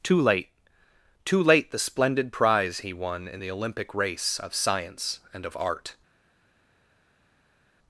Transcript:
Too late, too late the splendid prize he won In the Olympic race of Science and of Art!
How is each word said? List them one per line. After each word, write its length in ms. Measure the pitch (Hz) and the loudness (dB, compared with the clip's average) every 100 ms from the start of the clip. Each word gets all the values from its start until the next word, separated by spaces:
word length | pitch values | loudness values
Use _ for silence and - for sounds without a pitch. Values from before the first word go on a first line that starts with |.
Too 180 | - 185 | 4 4
late, 280 | 123 95 - _ _ _ _ _ _ _ | 6 2 -2 _ _ _ _ _ _ _
too 180 | - 190 | 0 4
late 280 | 160 156 - | 6 6 4
the 60 | 110 | -6
splendid 540 | - - 131 135 127 | -6 0 2 2 -4
prize 480 | - 113 107 95 87 | 2 4 4 2 -4
he 120 | 98 | -10
won 360 | 90 90 87 90 | -8 -6 -6 -10
In 120 | 95 | -10
the 120 | 92 | -8
Olympic 440 | 95 113 107 101 | -6 -6 -6 -6
race 460 | 101 98 85 - - | -2 -2 -2 -6 -6
of 140 | 98 | -6
Science 680 | - - 98 87 - - - _ | -2 0 0 -4 -10 -8 -10 _
and 100 | 98 | -12
of 140 | 90 - | -10 -4
Art! 380 | 90 82 - - _ _ _ _ _ _ _ _ _ _ _ _ _ _ _ _ _ _ | -4 -4 -8 -18 _ _ _ _ _ _ _ _ _ _ _ _ _ _ _ _ _ _